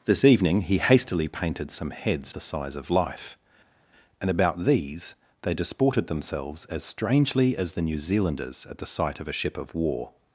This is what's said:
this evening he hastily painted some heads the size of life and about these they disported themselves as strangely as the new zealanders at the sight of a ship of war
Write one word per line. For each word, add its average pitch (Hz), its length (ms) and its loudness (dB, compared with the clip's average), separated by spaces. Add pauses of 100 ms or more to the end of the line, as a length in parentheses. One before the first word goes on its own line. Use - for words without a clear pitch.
this 104 200 4
evening 95 360 6
he 90 180 0
hastily 92 480 4
painted 78 420 -4
some 76 220 -6
heads 80 420 -4
the - 80 -10
size 71 340 -4
of 71 140 -10
life 90 480 0 (800)
and 95 120 0
about 87 340 2
these 85 500 0 (280)
they 87 100 0
disported 127 540 0
themselves 76 580 -6
as 80 180 -6
strangely 127 760 2
as 90 160 -2
the 87 80 -2
new 78 160 0
zealanders 76 720 -2
at - 80 -12
the - 80 -8
sight 73 340 -2
of 76 80 -8
a 78 60 -6
ship - 240 -4
of 71 180 -10
war 73 400 -2 (180)